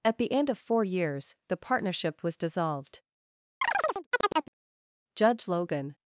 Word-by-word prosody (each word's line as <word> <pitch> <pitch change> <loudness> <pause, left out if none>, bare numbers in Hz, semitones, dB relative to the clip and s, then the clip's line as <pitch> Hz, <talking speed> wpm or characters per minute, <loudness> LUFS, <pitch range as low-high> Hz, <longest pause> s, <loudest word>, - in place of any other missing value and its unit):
At 225 0 +4
the 240 0 0
end 280 +2 +3
of 250 -6 0
four 230 -1 +2
years 165 -8 -2
the 185 - -1
partnership 180 - -1
was 170 -1 -2
dissolved. 160 -5 -3 2.1
Judge 225 0 +4
Logan 155 -5 -2
180 Hz, 120 wpm, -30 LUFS, 160-225 Hz, 2.1 s, At